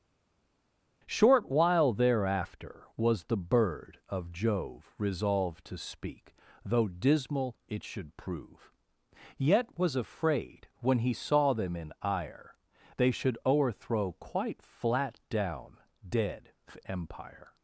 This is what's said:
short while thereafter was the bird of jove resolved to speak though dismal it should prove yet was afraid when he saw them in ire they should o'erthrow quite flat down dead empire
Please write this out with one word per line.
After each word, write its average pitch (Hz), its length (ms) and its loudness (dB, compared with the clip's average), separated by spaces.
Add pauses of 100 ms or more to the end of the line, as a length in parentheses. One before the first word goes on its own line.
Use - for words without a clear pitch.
(1080)
short 233 420 6
while 160 440 4
thereafter 101 920 0 (120)
was 117 280 0
the 117 120 0
bird 87 640 0 (100)
of 87 240 -6
jove 82 680 -2
resolved 98 680 -2
to - 120 -10
speak - 580 -12 (300)
though 113 220 2
dismal 131 720 0 (120)
it 110 140 -6
should 82 340 -10
prove - 540 -8 (680)
yet 190 420 0
was 165 160 0
afraid 123 720 -2 (120)
when 123 180 2
he 120 140 2
saw 143 400 2
them 92 240 -2
in 80 240 -8
ire 90 560 -6 (400)
they 127 140 4
should 123 360 -2
o'erthrow 120 680 0
quite - 500 -6
flat 127 560 -2 (120)
down 98 480 -4 (280)
dead 101 460 -2 (340)
empire - 680 -10 (100)